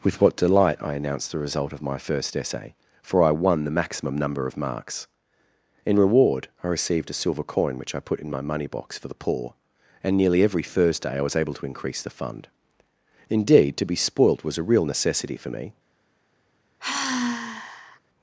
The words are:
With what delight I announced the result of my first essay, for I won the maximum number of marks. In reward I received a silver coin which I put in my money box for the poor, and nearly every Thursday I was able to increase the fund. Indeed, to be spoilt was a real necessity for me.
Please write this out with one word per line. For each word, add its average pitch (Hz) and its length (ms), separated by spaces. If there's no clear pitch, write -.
With 95 160
what 98 180
delight 90 440
I 71 140
announced 71 360
the 82 60
result 73 360
of 71 80
my 69 180
first 71 360
essay, 58 380
for 92 180
I 80 80
won 80 360
the 76 60
maximum 76 460
number 71 300
of 64 100
marks. 64 520
In 101 160
reward 98 480
I 87 40
received 82 420
a 73 100
silver 76 240
coin 73 340
which - 160
I 73 60
put - 200
in 76 100
my 69 100
money 76 260
box - 320
for - 100
the - 60
poor, 64 400
and 95 140
nearly 92 260
every 98 220
Thursday 80 540
I 71 40
was 71 140
able 76 160
to 71 140
increase 67 360
the - 140
fund. 55 320
Indeed, 107 480
to 98 100
be 85 100
spoilt - 460
was 76 160
a 85 40
real 95 240
necessity 73 500
for - 140
me. 62 240